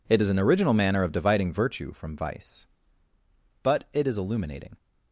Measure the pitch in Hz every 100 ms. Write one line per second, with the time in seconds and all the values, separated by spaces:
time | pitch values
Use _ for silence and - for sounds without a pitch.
0 | _ 107 101 95 101 185 180 107 98 95
1 | 90 85 92 104 90 80 120 - 69 -
2 | 78 78 76 - - - - _ _ _
3 | _ _ _ _ _ _ 131 147 - 147
4 | 139 104 95 113 78 69 - - _ _
5 | _